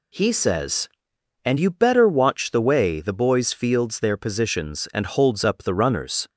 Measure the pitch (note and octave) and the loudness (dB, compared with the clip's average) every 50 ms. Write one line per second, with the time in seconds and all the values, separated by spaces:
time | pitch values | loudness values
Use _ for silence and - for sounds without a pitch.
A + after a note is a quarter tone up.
0 | _ _ _ - G3 A#3 A3 - - A2 F2+ D#2+ C#2+ D2 - - - - _ _ | _ _ _ 0 0 0 0 0 0 0 0 0 -4 -4 -4 -6 -6 -8 _ _
1 | _ _ _ _ _ _ _ _ _ B2 C3 C#3+ F3 G3 F3+ _ A#3 B3 B3+ B3 | _ _ _ _ _ _ _ _ _ -2 0 2 0 0 0 _ 0 2 4 4
2 | A#3 G#3 E3 C3 B2+ C3+ - - - - - A#2 A2+ B2+ D3 C#3 G#2 F2 D#2+ D#2 | 4 4 4 4 2 2 0 -2 -8 -2 -2 0 2 2 2 2 2 0 -2 -2
3 | D#2 G2+ G2 G2 B2 B2+ B2+ B2+ A#2+ - - - - A#2+ B2 A#2+ A#2+ A2+ - - | -4 -6 -4 0 0 2 2 2 0 -2 -6 -4 -2 0 0 0 0 -2 -4 -4
4 | - G#2+ G#2 G2+ - A2+ F#2+ G#2+ A#2 G#2 - - D#2 D2+ D2+ - - - - G#2 | -2 -2 -2 -2 -4 -6 -2 -2 -2 -2 -2 -4 -4 -6 -8 -10 -10 -6 -6 -6
5 | G#2 - - - C#3 C3+ A2 G2+ - G#2+ F#2+ - - G#2 F#2 F#2 A2 C3+ A#2+ D#2 | -6 -4 0 2 2 2 2 0 -2 -2 -2 -2 -4 -2 0 2 2 2 0 -2
6 | C2 - - - - _ _ | -4 -6 -8 -8 -8 _ _